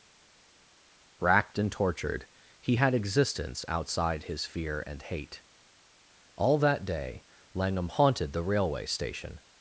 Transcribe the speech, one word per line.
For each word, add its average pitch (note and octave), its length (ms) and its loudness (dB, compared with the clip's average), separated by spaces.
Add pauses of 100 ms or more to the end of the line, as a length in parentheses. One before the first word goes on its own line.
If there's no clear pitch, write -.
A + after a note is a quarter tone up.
(1200)
Racked F#2 380 4
and G#2 120 2
tortured, - 560 -2 (320)
he B2 180 2
had B2+ 200 4
existence G2+ 720 0
outside E2 580 -2
his - 220 -6
fear D#2 400 -4
and C#2 160 -10
hate. - 400 -8 (920)
All C#3 220 4
that C#3+ 260 2
day C#2+ 400 -6 (300)
Langham F#2 340 0
haunted C3 440 2
the E2+ 100 -2
railway F2 420 0
station. - 560 -8 (200)